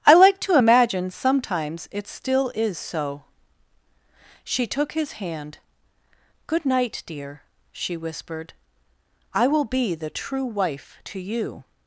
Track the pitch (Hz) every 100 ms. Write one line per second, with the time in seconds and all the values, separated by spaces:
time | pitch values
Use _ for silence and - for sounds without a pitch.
0 | - 349 381 392 - 330 226 247 240 185
1 | 185 - 262 269 - 175 151 160 - 208
2 | - - - 262 269 - 226 175 - 165
3 | 147 143 _ _ _ _ _ _ _ _
4 | _ _ - - - - 240 262 294 311
5 | 302 - 185 160 147 - _ _ _ _
6 | _ _ _ _ - 330 277 254 247 -
7 | - 147 143 147 _ _ _ - - 170
8 | 160 160 - 160 165 _ _ _ _ _
9 | _ _ _ 190 254 302 254 262 233 160
10 | 156 - - 269 262 202 180 139 - -
11 | - 196 185 233 175 92 - _